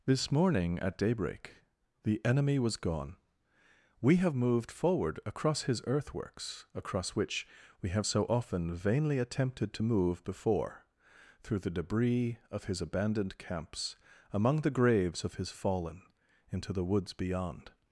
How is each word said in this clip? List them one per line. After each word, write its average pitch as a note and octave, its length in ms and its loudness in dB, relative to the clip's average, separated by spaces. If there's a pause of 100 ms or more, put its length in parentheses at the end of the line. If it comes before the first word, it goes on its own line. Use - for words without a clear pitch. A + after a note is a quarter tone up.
This C3+ 240 2
morning C3 480 2
at F#2+ 180 -2
daybreak G2 640 -2 (400)
the G#2+ 240 2
enemy C#3+ 320 4
was A#2 180 2
gone. D#2+ 420 -4 (840)
We C#3 140 6
have F3+ 180 2
moved A#2+ 380 2
forward B2 560 0
across - 360 0
his B2 220 -2
earthworks, - 880 -6
across - 420 -4
which - 320 -2 (340)
we G2 80 -4
have G2 180 0
so G#2 220 2
often F2+ 460 0
vainly C3 460 2
attempted B2 540 -2
to - 100 -4
move F#2+ 420 2
before, F#2 600 -2 (560)
through G#2+ 180 -2
the F#2 120 -4
debris A#2 680 0 (140)
of G2+ 140 -8
his F#2 140 -4
abandoned G2 600 -2
camps, - 560 -8 (360)
among A#2+ 260 2
the D3 120 0
graves A#2 540 4
of G2 100 -4
his F#2 160 -6
fallen, F2+ 540 -4 (480)
into F#2+ 200 -6
the F#2 120 0
woods F#2 280 0
beyond. F#2 600 -4 (200)